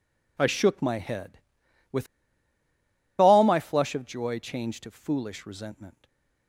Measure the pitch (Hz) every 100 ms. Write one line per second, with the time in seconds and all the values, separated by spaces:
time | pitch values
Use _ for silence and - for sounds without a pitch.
0 | _ _ _ - 143 - 208 - 131 113
1 | 98 107 90 _ _ _ _ _ _ 135
2 | - _ _ _ _ _ _ _ _ _
3 | _ - 185 208 220 170 - 147 139 143
4 | 123 127 120 117 - 127 113 104 113 -
5 | - 143 110 95 - 95 107 104 98 _
6 | _ _ _ _